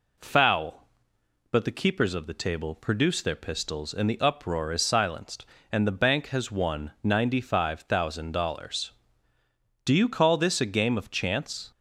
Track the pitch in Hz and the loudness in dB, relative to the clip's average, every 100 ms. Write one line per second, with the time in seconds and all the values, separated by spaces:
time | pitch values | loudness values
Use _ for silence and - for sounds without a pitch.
0 | _ _ - 143 131 90 78 - _ _ | _ _ 0 4 4 2 -2 -10 _ _
1 | _ _ _ _ _ 117 - - 190 190 | _ _ _ _ _ 0 0 0 -2 2
2 | 104 87 76 80 95 82 78 78 - 107 | 0 0 -6 -6 -4 -2 -4 -6 -2 2
3 | 156 170 - 78 - 80 - 78 76 - | 2 0 -4 -4 -6 -6 -6 -6 -6 -2
4 | 104 113 139 147 - 82 78 85 - 117 | 0 2 0 0 -4 -2 -2 -2 2 2
5 | 98 80 - - - - _ 110 104 98 | 0 -4 -12 -18 -18 -20 _ 0 0 2
6 | 127 143 - 135 117 98 85 76 76 _ | 2 2 -2 -6 -4 -2 -2 -2 -8 _
7 | 104 104 120 127 123 98 80 80 - 95 | 0 2 2 0 0 0 0 -4 -2 0
8 | 80 80 80 85 85 76 - - - _ | 0 -4 -4 -2 -2 -4 -8 -8 -10 _
9 | _ _ _ _ _ _ _ _ - 151 | _ _ _ _ _ _ _ _ 2 4
10 | 233 - 160 165 175 - 110 101 113 113 | 4 4 4 4 2 0 0 0 0 0
11 | - - 90 110 - - - _ | -4 -4 -2 -2 -4 -12 -14 _